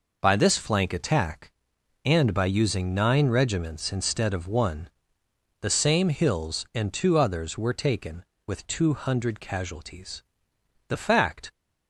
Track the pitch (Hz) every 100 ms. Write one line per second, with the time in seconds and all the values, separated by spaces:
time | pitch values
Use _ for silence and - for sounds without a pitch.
0 | _ _ 98 101 190 - - 104 95 90
1 | - 151 85 - - _ _ _ _ _
2 | 127 165 123 95 92 98 110 98 92 92
3 | 113 135 143 117 131 95 82 82 - 95
4 | - - 110 92 87 113 107 78 85 _
5 | _ _ _ _ _ _ 107 - 147 160
6 | 190 143 160 85 80 - - 117 104 -
7 | 185 160 127 85 80 - 113 120 147 110
8 | 90 82 - _ - 95 - - 160 139
9 | - 127 117 107 - 95 92 80 - 90
10 | 95 - _ _ _ _ _ _ _ 165
11 | - 220 107 - - _ _ _